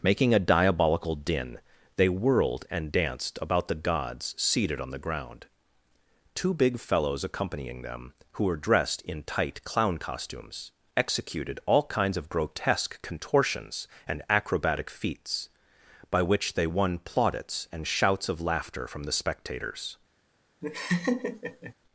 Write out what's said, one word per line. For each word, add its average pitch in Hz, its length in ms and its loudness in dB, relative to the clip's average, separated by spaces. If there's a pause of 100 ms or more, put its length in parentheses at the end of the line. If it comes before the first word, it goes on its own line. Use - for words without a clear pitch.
Making 117 300 6
a 107 60 8
diabolical 85 760 4
din, 69 440 -4 (360)
they 95 140 6
whirled 92 640 2
and 80 200 -4
danced 76 480 -2
about 87 280 0
the 87 80 0
gods 76 600 -4
seated 78 460 0
on 65 80 -6
the 67 100 -8
ground. 69 460 -6 (880)
Two 185 220 0
big 127 240 4
fellows 73 440 0
accompanying 69 600 -6
them, 62 300 -10 (200)
who 107 120 0
were 90 100 2
dressed 80 480 2
in 78 200 -6
tight - 400 -2
clown 101 360 0
costumes, - 720 -10 (260)
executed 76 680 -2
all 139 160 6
kinds 98 340 0
of 78 120 -6
grotesque - 760 -2
contortions - 840 0 (200)
and 78 200 -4
acrobatic 85 640 2
feats, - 600 -6 (600)
by 90 140 2
which 98 320 0
they 85 120 2
won 90 340 0
plaudits - 720 -2
and 80 160 -6
shouts - 440 2
of 82 100 -2
laughter 82 480 -4
from 73 160 -10
the 71 100 -4
spectators. - 840 -6 (2000)